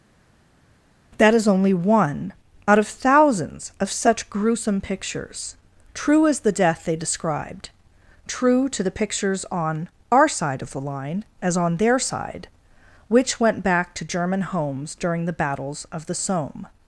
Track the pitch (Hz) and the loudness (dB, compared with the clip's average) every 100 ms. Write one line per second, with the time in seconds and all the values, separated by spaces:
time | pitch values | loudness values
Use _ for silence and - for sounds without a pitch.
0 | _ _ _ _ _ _ _ _ _ _ | _ _ _ _ _ _ _ _ _ _
1 | _ - 214 226 214 190 196 185 180 220 | _ 4 6 6 4 4 4 2 4 4
2 | 156 143 180 - _ _ - 208 - - | 2 -2 -10 -12 _ _ 4 4 4 -2
3 | 262 285 302 208 139 - - _ 202 - | 4 6 6 2 -4 -10 -18 _ -4 2
4 | 240 220 - 202 214 233 - 196 - 190 | 2 0 -4 -2 0 0 -2 -4 -4 -8
5 | - 139 - - - - _ _ - - | -6 -10 -10 -12 -14 -16 _ _ -18 -4
6 | - 302 311 254 214 196 175 160 - 165 | 2 4 4 2 0 2 2 2 -4 -4
7 | 165 - 165 147 - 190 - _ _ _ | -4 -4 -4 -4 -6 -14 -18 _ _ _
8 | _ - - - 247 254 269 - 185 - | _ -20 -14 0 2 2 0 -2 -4 -2
9 | 208 - 196 190 - 185 160 156 180 _ | -4 -2 -2 -4 -4 -4 -4 -4 -8 _
10 | _ 254 302 - 156 135 135 143 139 139 | _ 4 4 2 -4 -4 -8 -8 -8 -8
11 | 139 185 - _ 180 175 170 165 220 254 | -6 -8 -8 _ -2 0 0 2 2 2
12 | - - - - - _ _ _ _ - | 0 -6 -8 -12 -16 _ _ _ _ -20
13 | _ 233 262 - 226 202 190 175 180 - | _ 2 2 0 0 0 0 0 -2 -8
14 | 156 180 175 196 170 185 147 135 151 - | -6 -4 -2 -2 -2 -4 -4 -6 -10 -6
15 | 180 170 170 170 151 139 139 151 - 165 | -4 -2 -4 -4 -4 -4 -8 -10 -12 -12
16 | 151 175 - 185 135 - 196 _ | -8 -6 -4 -4 -4 -10 -16 _